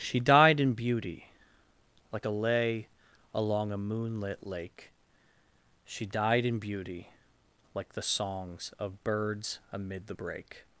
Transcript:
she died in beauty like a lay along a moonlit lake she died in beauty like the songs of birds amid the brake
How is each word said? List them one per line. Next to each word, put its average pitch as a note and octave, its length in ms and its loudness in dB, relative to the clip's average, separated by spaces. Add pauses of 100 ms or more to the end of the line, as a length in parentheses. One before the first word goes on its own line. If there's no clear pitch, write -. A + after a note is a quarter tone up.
she - 160 0
died C#3+ 400 8
in C3+ 140 4
beauty A2 560 -4 (800)
like G#2+ 140 -6
a A2 60 -2
lay A2+ 580 0 (460)
along G#2+ 400 0
a G2+ 40 -4
moonlit G#2+ 640 -4
lake F2+ 500 -10 (920)
she - 200 -8
died A2 400 2
in A#2 120 0
beauty G2 520 -6 (640)
like - 200 -6
the G2+ 80 -4
songs F#2+ 760 -6
of G2 240 -8
birds G#2+ 560 -2 (140)
amid G2 340 -8
the F#2+ 60 -8
brake - 560 -10 (140)